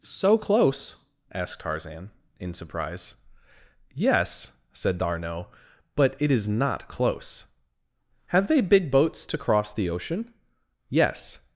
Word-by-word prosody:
"So 205 +3 +3
close?" 140 - +1 0.3
asked 90 -1 -5
Tarzan, 80 +5 -7 0.3
in 90 -3 -7
surprise. 85 -2 -5 0.8
"Yes," - - +1 0.2
said 90 - -1
D'Arnot; 85 -1 -4 0.4
"but 140 -2 +4
it 150 0 +2
is 110 -6 +2
not 120 +6 -1
close." - - -2 0.8
"Have 185 +3 +3
they 310 -4 +5
big 190 - +5
boats 135 +4 +3
to 150 - -1
cross 105 -6 +1
the 105 -5 -1
ocean?" 170 - -5 0.6
"Yes." - - +1
120 Hz, 120 wpm, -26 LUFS, -, 0.8 s, they